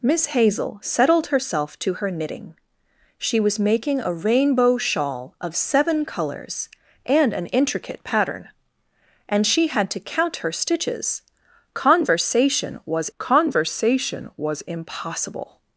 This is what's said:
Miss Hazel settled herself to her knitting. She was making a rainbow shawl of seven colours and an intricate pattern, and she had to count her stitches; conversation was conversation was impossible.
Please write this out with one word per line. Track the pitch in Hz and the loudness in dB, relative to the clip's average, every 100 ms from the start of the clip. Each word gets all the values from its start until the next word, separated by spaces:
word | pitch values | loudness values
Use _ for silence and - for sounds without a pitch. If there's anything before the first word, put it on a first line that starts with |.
Miss | 240 330 - | 2 0 0
Hazel | 254 220 - - 202 | 4 4 2 -4 -6
settled | - - 269 330 311 | -6 2 4 4 2
herself | 269 - 160 151 - | -2 0 -2 -2 -4
to | 202 | -4
her | 180 196 | -2 -4
knitting. | 170 156 - 165 - _ _ _ _ _ _ | -4 -6 -8 -14 -20 _ _ _ _ _ _
She | - 226 | -2 2
was | 208 208 | 2 2
making | 208 226 285 277 | 2 2 0 -2
a | - | -2
rainbow | 170 202 247 285 254 247 247 | -2 2 4 4 4 4 2
shawl | - 180 143 127 127 _ | 0 -2 -2 -4 -10 _
of | 170 | -6
seven | - - 269 302 311 | -4 0 2 2 0
colours | 294 - 151 - - - - - _ _ | -2 -2 -4 -4 -10 -10 -10 -14 _ _
and | - 294 269 | 0 4 4
an | - 175 | 0 -2
intricate | 247 277 180 - - | 0 2 -2 -6 -12
pattern, | - 220 196 - - _ _ _ _ _ _ _ - | -2 0 0 -4 -14 _ _ _ _ _ _ _ -2
and | 208 | 2
she | 208 - 330 | 2 2 2
had | 226 196 | 0 -2
to | 185 | -4
count | - - 339 - | -4 -2 -2 -2
her | 160 | -6
stitches; | 160 - 339 - - - - _ _ _ _ _ | -4 -2 -2 -2 -4 -6 -8 _ _ _ _ _
conversation | - 262 349 302 170 - 233 269 - - - | 0 4 4 4 0 2 2 2 0 -6 -10
was | - 160 160 _ | -4 -4 -4 _
conversation | - 262 330 165 160 - 226 254 - - 123 | 2 2 4 0 0 0 0 0 -2 -8 -10
was | - 151 151 | -6 -4 -4
impossible. | - 170 160 - 170 165 - - - _ _ | -6 -8 -8 -10 -8 -6 -8 -8 -12 _ _